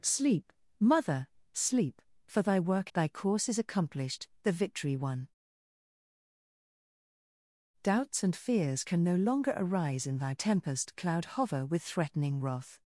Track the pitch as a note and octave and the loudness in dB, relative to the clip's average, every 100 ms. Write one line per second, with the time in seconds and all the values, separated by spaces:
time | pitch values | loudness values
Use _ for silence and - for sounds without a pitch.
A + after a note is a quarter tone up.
0 | - - C#4 F3+ - _ _ _ G#3+ D#4+ | -2 0 2 2 -2 _ _ _ 4 4
1 | - C3+ C3+ - _ - - B3+ D3+ - | 2 -2 -4 -14 _ -4 0 2 0 -4
2 | _ - - A3 G3 F#3+ E3+ F#3+ F#3+ - | _ -20 -4 0 2 2 2 0 0 0
3 | D#3 - G3 G#3 - A3 A3 G3+ D#3+ C#3 | 0 0 0 0 0 -2 -2 -2 -2 -2
4 | C3 - - - G#3+ F3 G3 - D3 C3+ | -6 -6 -12 -4 -2 0 -2 -2 -2 -2
5 | C3+ B2+ C3+ _ _ _ _ _ _ _ | -2 -4 -8 _ _ _ _ _ _ _
6 | _ _ _ _ _ _ _ _ _ _ | _ _ _ _ _ _ _ _ _ _
7 | _ _ _ _ _ _ _ _ G3 G#3+ | _ _ _ _ _ _ _ _ 0 0
8 | C#4 - F#3+ - - A#3 D3 C3 - E3+ | 0 -2 0 0 0 2 2 -2 -2 0
9 | F3 F3+ G#3 C4+ C4+ - F3+ F#3+ D3+ C3 | 2 2 2 2 0 -2 -2 0 0 -2
10 | C3+ C3+ C3+ C#3 G#3+ G3 D#3 C3 - - | -4 -4 -4 -2 0 0 0 -4 -6 -6
11 | F3+ E3 E3 - B3+ C#3 C3+ E3 - - | -2 -2 -2 -4 -2 -2 -2 -4 -2 -2
12 | D3+ D3+ C#3+ C#3 C3+ B2+ - - _ | -2 0 -2 -2 -2 -4 -8 -20 _